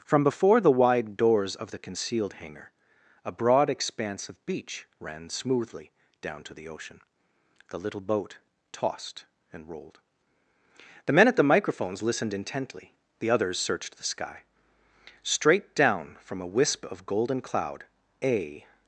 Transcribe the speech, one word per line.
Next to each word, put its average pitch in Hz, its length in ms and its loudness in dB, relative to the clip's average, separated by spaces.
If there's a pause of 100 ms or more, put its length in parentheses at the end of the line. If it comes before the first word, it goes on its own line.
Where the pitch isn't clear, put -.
From 147 180 4
before 190 360 4
the 180 120 6
wide 123 440 2
doors 104 400 2
of - 180 -10
the 92 80 -12
concealed 95 560 -6
hangar 76 360 -18 (540)
a 107 60 -6
broad 123 380 4
expanse 107 600 -6
of 92 160 -20
beach - 420 -8 (120)
ran 82 300 -12
smoothly 117 640 -4 (300)
down 78 220 -10
to 73 100 -16
the 78 160 -16
ocean. - 320 -16 (680)
The 90 100 -8
little 104 220 -6
boat 98 380 -2 (320)
tossed - 540 -6 (260)
and 80 180 -16
rolled. 78 300 -16 (1040)
The 131 80 0
men 175 140 10
at 247 80 2
the 147 80 4
microphones 120 580 2
listened 113 320 -2
intently. 101 600 -8 (260)
The 110 100 -2
others 104 300 0
searched - 380 -4
the - 80 -16
sky. - 380 -10 (760)
Straight - 540 2
down 98 460 2
from 92 200 -10
a 90 60 -6
wisp 117 380 0
of 92 200 -12
golden 120 360 -2
cloud 80 440 -6 (380)
a 90 420 -2 (220)